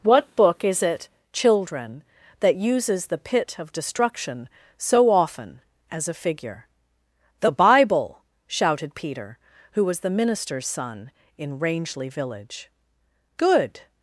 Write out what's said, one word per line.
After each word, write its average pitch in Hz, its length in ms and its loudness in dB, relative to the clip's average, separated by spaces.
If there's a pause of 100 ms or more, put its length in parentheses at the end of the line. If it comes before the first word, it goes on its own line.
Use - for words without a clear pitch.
What 240 320 4
book 185 280 4
is 190 180 0
it, 170 280 -2 (220)
children, 156 720 0 (360)
that 185 160 4
uses 220 520 0
the 160 120 -4
'pit - 420 -4
of 160 140 -14
destruction' 151 760 -4 (300)
so 240 320 4
often 156 520 0 (300)
as 156 160 -6
a 170 60 -8
figure?" 123 540 -8 (760)
"The 165 100 4
Bible!" 196 680 2 (260)
shouted 156 480 -2
Peter, 120 420 -10 (360)
who 208 100 0
was 180 160 -2
the 190 100 -4
minister's 196 580 -2
son 120 440 -10 (260)
in 143 220 -10
Rangeley 165 480 -4
Village. 123 640 -10 (680)
"Good! 320 440 2 (220)